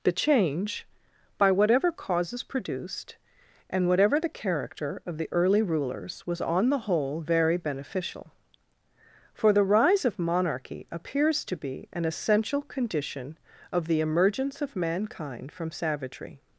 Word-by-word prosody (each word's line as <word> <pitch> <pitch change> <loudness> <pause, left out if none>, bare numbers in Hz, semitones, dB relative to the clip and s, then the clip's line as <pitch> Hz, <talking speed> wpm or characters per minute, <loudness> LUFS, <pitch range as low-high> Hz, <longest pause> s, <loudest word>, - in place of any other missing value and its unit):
The - - +4
change, 200 - +1 0.5
by 195 -1 +6
whatever 225 - +5
causes 185 - -2
produced, 265 - -6 0.5
and 185 -1 +1
whatever 200 +10 +5
the 335 0 -2
character 160 - -4
of 175 -3 -6
the 160 - -4
early 185 +4 +4
rulers, 160 -4 -3
was 175 0 -3
on 185 +9 +2
the 280 0 +2
whole 155 -3 0
very 165 +1 +3
beneficial. 155 +3 -5 1.0
For 215 -1 +4
the 205 0 +5
rise 235 - +5
of 215 -7 0
monarchy 170 -6 -2
appears 285 - 0
to 185 - -3
be 135 -4 -8
an 170 -1 -2
essential 215 - +1
condition 160 - -4 0.3
of 175 -2 -1
the 160 -2 +2
emergence 200 - +1
of 280 -6 -4
mankind 165 - -4
from 165 -3 -6
savagery. 150 -6 -5
180 Hz, 140 wpm, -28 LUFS, 160-215 Hz, 1.0 s, by